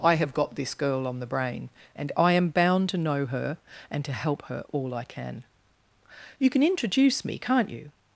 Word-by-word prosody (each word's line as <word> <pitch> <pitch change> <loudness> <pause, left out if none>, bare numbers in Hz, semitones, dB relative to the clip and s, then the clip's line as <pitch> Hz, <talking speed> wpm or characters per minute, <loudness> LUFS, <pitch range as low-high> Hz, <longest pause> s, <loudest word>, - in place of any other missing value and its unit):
I 170 0 +7
have 155 -4 0
got 145 +1 -1
this 140 -3 -4
girl 135 -3 -1
on 125 0 -5
the 125 - -6
brain, 120 - -4 0.3
and 145 -1 -6
I 175 +1 +6
am 180 0 +4
bound 180 +3 +4
to 185 - -1
know 145 -4 0
her 135 +4 -4 0.3
and 145 - -4
to 145 - -6
help 145 +3 -3
her - - -7
all 130 -4 -3
I 120 -1 -5
can. 60 - -10 1.0
You 265 -1 +5
can 270 +1 +3
introduce 270 - +3
me, - - -5
can't 250 -3 +2
you 145 +6 -12
150 Hz, 205 wpm, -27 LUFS, 130-180 Hz, 1.0 s, I